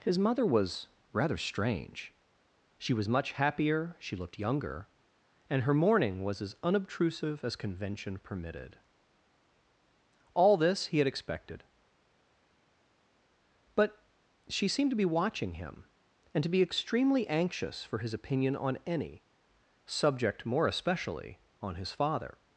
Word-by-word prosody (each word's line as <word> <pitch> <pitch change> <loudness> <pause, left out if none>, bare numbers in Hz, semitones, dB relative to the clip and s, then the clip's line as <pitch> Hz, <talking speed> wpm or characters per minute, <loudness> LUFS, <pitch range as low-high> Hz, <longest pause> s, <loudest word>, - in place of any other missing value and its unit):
His 180 - +2
mother 230 +6 +3
was 100 - +2 0.2
rather - - +1
strange. - - -3 0.6
She - - 0
was 105 -4 -1
much 130 +4 +1
happier, 155 +4 +1
she 110 - -6
looked 90 -1 -10
younger, 130 +7 -3 0.6
and 135 -2 +1
her 145 +4 +3
mourning 150 - +4
was 100 +1 -4
as 100 0 -7
unobtrusive 170 -5 0
as 120 -1 -2
convention 100 0 -7
permitted. 85 -4 -11 1.5
All 200 +4 +8
this 180 +4 +3
he 165 - -1
had 145 -2 +5
expected. 135 - -6 2.1
But 210 0 +2 0.4
she 200 - +1
seemed 280 +6 +3
to 255 - 0
be 205 - +3
watching 165 - 0
him, 80 -4 -13 0.4
and 155 -1 +1
to 170 - -1
be 185 0 +5
extremely 245 +7 +3
anxious 170 +4 -1
for 110 - -5
his 115 -1 -5
opinion 135 +4 0
on 135 -1 -2
any, 170 -5 -4 0.6
subject 125 -8 +1
more 145 +8 +3
especially 175 -1 -2 0.2
on 95 -4 -7
his 95 0 -6
father. 145 +1 -2
145 Hz, 130 wpm, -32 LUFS, 110-180 Hz, 2.1 s, All